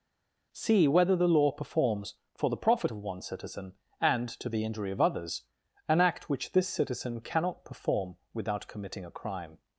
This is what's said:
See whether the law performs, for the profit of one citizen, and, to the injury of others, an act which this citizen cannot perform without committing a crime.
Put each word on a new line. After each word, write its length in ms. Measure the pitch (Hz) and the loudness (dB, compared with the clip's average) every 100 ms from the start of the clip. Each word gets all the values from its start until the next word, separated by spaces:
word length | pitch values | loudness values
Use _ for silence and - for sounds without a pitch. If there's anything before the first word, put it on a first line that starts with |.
| _ _ _ _ _ | _ _ _ _ _
See 340 | - - 220 147 | -8 2 6 6
whether 280 | 160 180 | 6 4
the 140 | 180 175 | 4 4
law 240 | 160 143 | 6 4
performs, 640 | - 135 - 127 104 101 - _ | 0 -4 0 0 0 -6 -14 _
for 140 | - 135 | -2 -2
the 80 | 120 | 2
profit 340 | - 233 - | 2 2 0
of 80 | 104 | -4
one 240 | 101 92 | -8 -8
citizen, 520 | - 92 - - 95 - _ _ | -8 -8 -8 -8 -10 -14 _ _
and, 260 | 160 123 123 - | 0 2 -2 -6
to 100 | 117 | -4
the 160 | 110 110 | -2 -2
injury 260 | 110 98 | -2 -4
of 80 | 98 | 2
others, 440 | 165 120 85 - _ _ _ _ - | 2 0 -6 -10 _ _ _ _ 0
an 140 | 160 | 2
act 280 | 180 - - | 2 -2 -4
which 220 | 139 - | -4 2
this 160 | 185 180 | 0 2
citizen 540 | - 139 123 123 117 | -2 -2 -2 -4 -6
cannot 420 | - 160 175 - | -2 -2 -2 -6
perform 520 | - - - 117 92 90 _ | -16 -4 0 0 -2 -10 _
without 340 | 117 104 104 - | -6 -2 -4 -6
committing 380 | 104 101 104 87 | -10 -8 -8 -10
a 60 | |
crime. 480 | - 110 95 82 80 _ | -8 -6 -6 -8 -14 _